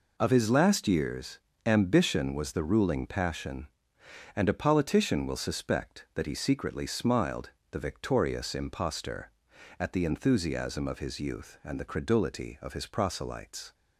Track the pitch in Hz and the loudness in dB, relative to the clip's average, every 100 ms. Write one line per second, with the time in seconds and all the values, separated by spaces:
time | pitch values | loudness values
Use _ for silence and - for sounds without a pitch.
0 | _ _ 110 123 107 131 185 202 - 85 | _ _ 4 6 6 6 6 4 4 2
1 | 64 64 - - _ _ 113 107 92 151 | 2 -4 -10 -18 _ _ 4 4 6 4
2 | 180 - 69 69 76 90 78 110 95 69 | 4 0 0 -2 -4 -4 2 2 4 0
3 | 64 - 87 82 - 67 73 _ _ _ | -2 -2 -2 -4 -8 -10 -12 _ _ _
4 | - - - - 95 - 147 151 143 208 | -20 -20 -10 0 0 2 4 4 4 2
5 | 208 78 65 65 - - - 73 - - | 2 0 -2 -4 -4 -6 -2 -2 -2 -20
6 | - - - - - 139 78 65 69 - | -10 -6 -4 -2 0 0 -2 -6 -6 -2
7 | 117 120 73 62 65 _ _ 80 71 - | 0 2 0 -4 -12 _ _ -6 -6 -8
8 | - 123 76 62 - 69 69 - 85 - | 0 2 2 -2 -6 -6 -6 -4 -4 -4
9 | - 50 - _ _ - - - 87 95 | -8 -10 -12 _ _ -20 -20 -8 -4 0
10 | 85 - 135 120 82 64 64 73 69 67 | 0 2 2 2 0 -4 -4 -4 -4 -4
11 | 67 - 69 57 - - - 67 - - | -8 -6 -6 -6 -12 -16 -10 -10 -6 -6
12 | 71 113 78 - 60 - 69 80 - - | 2 2 2 -4 -12 -10 -10 -10 -8 -2
13 | 95 - 64 58 52 - - _ _ | -2 -2 -8 -8 -12 -16 -16 _ _